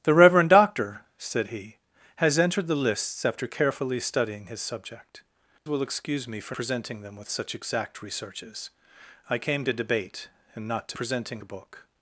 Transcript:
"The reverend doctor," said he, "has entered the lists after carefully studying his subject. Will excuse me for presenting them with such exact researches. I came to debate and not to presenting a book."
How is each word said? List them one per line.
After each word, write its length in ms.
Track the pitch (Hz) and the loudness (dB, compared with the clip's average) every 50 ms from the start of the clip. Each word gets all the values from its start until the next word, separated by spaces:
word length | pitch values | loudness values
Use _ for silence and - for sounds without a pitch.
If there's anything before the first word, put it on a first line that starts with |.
| - | 4
"The 100 | 160 156 | 6 10
reverend 340 | 165 175 180 180 180 165 160 | 10 10 10 10 8 6 8
doctor," 560 | 185 202 208 202 - - 107 101 104 - - _ _ | 8 8 8 6 0 -4 -6 -6 -6 -14 -20 _ _
said 320 | _ - - - 120 107 - | _ -14 -4 -4 -4 -4 -4
he, 280 | 117 104 95 110 - _ _ _ _ _ - - _ | -8 -12 -12 -14 -20 _ _ _ _ _ -20 -20 _
"has 240 | - 165 156 139 160 | 0 2 2 4 4
entered 280 | 170 180 185 202 180 | 2 2 2 -2 -2
the 80 | 160 160 | 0 0
lists 480 | 143 135 117 101 - - - - - - | 2 2 0 0 0 -6 -8 -8 -2 -2
after 220 | 123 - - 131 | -2 -2 -2 -8
carefully 540 | - - - 151 139 139 - 139 127 127 120 | -8 -2 0 0 0 2 -2 -4 -4 -4 -4
studying 480 | - - - 135 120 107 104 104 104 | -4 -2 0 0 0 0 -4 -10 -10
his 140 | - 117 104 | -12 -10 -10
subject. 600 | - - 123 110 - - 113 117 - _ - - _ _ _ _ _ _ _ _ _ | -8 -8 -10 -10 -10 -14 -16 -16 -20 _ -20 -20 _ _ _ _ _ _ _ _ _
Will 140 | 156 147 139 | -4 -2 -2
excuse 460 | 135 135 - - - - 143 143 120 | -2 -4 -6 -8 -4 -4 -4 -4 -4
me 120 | 113 110 104 | -8 -10 -10
for 160 | - - | -10 -10
presenting 480 | 127 - 120 117 127 120 113 - 120 107 | -8 -8 -4 -4 -4 -6 -6 -8 -12 -12
them 160 | 101 101 101 | -12 -14 -14
with 120 | 101 104 - | -14 -10 -8
such 240 | - - 110 - | -6 -6 -6 -6
exact 480 | - - - - - 117 104 - - - | -8 -10 -8 -4 -4 -4 -4 -4 -10 -14
researches. 680 | - 101 - - 110 101 - - - 113 107 - - - _ _ _ _ - - - - - _ _ - | -12 -10 -10 -10 -10 -10 -12 -14 -16 -14 -14 -14 -14 -14 _ _ _ _ -20 -20 -20 -20 -20 _ _ -4
I 100 | 123 117 | -4 -2
came 260 | - 151 147 143 135 | 0 -2 -2 0 0
to 80 | 135 117 | -2 -2
debate 560 | 113 113 - 120 110 95 - - - - - _ _ _ _ _ | -2 0 0 0 0 0 -4 -12 -16 -16 -16 _ _ _ _ _
and 120 | 113 107 | -12 -6
not 220 | 110 117 107 - - | -4 -6 -6 -6 -8
to 100 | - | -10
presenting 480 | - 123 113 131 123 110 - 127 107 | -8 -6 -4 -4 -6 -4 -8 -12 -12
a 60 | 101 | -12
book." 380 | 95 101 95 - _ - - - _ _ _ | -14 -14 -16 -16 _ -20 -20 -20 _ _ _